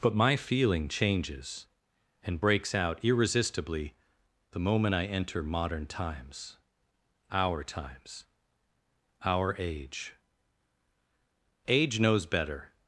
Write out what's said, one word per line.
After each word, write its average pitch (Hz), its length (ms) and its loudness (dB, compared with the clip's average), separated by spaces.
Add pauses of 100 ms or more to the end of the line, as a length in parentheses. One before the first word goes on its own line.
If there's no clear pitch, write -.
But 107 140 4
my 120 200 6
feeling 113 520 2
changes 80 800 -2 (560)
and 87 180 -4
breaks 104 340 2
out 87 300 0
irresistibly 101 920 0 (580)
the 92 80 -4
moment 104 340 4
I 87 100 0
enter 92 380 -4
modern 80 440 -2
times, 71 680 -10 (760)
our 90 320 0
times. - 600 -12 (1000)
Our 92 320 0
age 78 580 -8 (1500)
age 127 320 4
knows 110 260 4
better... 76 460 -4 (160)